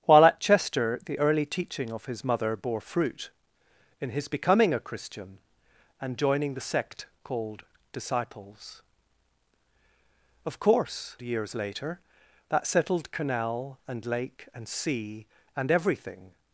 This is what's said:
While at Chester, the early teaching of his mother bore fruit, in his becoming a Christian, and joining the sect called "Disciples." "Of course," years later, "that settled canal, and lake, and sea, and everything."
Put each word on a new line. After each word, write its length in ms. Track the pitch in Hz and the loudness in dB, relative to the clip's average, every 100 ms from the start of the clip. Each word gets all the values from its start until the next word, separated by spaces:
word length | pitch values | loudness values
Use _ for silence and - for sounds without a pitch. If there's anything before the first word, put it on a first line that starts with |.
While 200 | - 151 | 10 10
at 140 | 160 - | 10 6
Chester, 600 | - 202 - 139 113 120 | 4 4 4 0 0 -2
the 140 | - 143 | -6 0
early 260 | 147 156 | 2 2
teaching 460 | 147 - - - 117 | -2 -6 -6 -6 -6
of 140 | 113 | -6
his 180 | - 117 | -8 -6
mother 320 | 131 117 110 | -2 0 0
bore 260 | 110 127 110 | -2 -4 -4
fruit, 500 | - 170 151 - - _ _ _ _ _ _ _ | -2 -2 -2 -4 -16 _ _ _ _ _ _ _
in 100 | 135 | -6
his 180 | 123 139 | -4 -4
becoming 460 | 143 - 214 208 | -2 2 4 4
a 60 | 143 | 2
Christian, 580 | - 113 - - 95 98 _ _ _ _ _ _ | -4 -12 -12 -14 -14 -16 _ _ _ _ _ _
and 180 | 135 123 | -8 0
joining 380 | 143 139 143 | 2 2 0
the 60 | 131 | -4
sect 440 | - 147 - - - _ | -2 -2 -2 -12 -18 _
called 400 | - 123 110 107 - _ _ | -8 -6 -6 -10 -18 _ _
"Disciples." 880 | 123 - 123 117 110 98 107 - - _ _ _ _ _ _ _ _ _ _ _ _ _ _ _ _ | -12 -2 -2 -2 -12 -16 -18 -18 -20 _ _ _ _ _ _ _ _ _ _ _ _ _ _ _ _
"Of 160 | 156 - | -10 0
course," 580 | 208 233 160 - - - | 4 4 0 -8 -14 -10
years 340 | 120 117 104 120 | -4 -2 -2 -4
later, 440 | 104 98 147 175 _ _ _ _ _ | -6 -6 -8 -10 _ _ _ _ _
"that 180 | 156 - | -2 2
settled 420 | 175 - 180 - | 0 2 -2 -2
canal, 680 | - 143 120 113 117 135 131 - | -4 -2 0 -2 -4 -8 -14 -10
and 180 | 120 107 | -8 -4
lake, 420 | 120 127 - - | -4 -4 -10 -18
and 140 | 127 110 | -14 -10
sea, 580 | - - 123 107 107 - _ _ - | -6 -2 -2 -4 -10 -16 _ _ -4
and 160 | 135 | 2
everything." 640 | 170 180 143 - 92 95 _ _ | 2 2 -2 -6 -14 -20 _ _